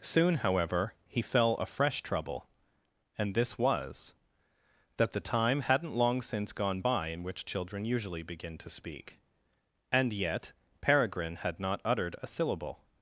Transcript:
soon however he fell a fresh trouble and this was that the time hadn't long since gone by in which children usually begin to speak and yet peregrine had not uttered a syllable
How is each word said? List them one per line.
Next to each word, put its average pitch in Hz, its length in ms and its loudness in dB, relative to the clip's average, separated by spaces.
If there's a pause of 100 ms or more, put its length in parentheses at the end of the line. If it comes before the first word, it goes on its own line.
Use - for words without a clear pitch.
soon 170 340 4
however 92 600 2 (120)
he - 140 -2
fell 117 340 4
a - 100 -2
fresh - 360 -2
trouble 73 480 -4 (680)
and 101 180 -2
this 117 220 0
was 104 580 -2 (800)
that 113 160 2
the 104 80 -2
time 120 420 2
hadn't 143 320 2
long 120 280 4
since 104 300 -4
gone 95 300 -2
by 92 280 0
in 82 160 -6
which 92 220 -6
children 98 380 -4
usually 104 380 -2
begin 82 380 -10
to - 100 -14
speak - 500 -12 (720)
and 127 220 2
yet 95 400 -2 (280)
peregrine 98 560 2
had 87 220 -2
not 95 240 -2
uttered 101 380 0
a - 60 -8
syllable 87 560 -4 (180)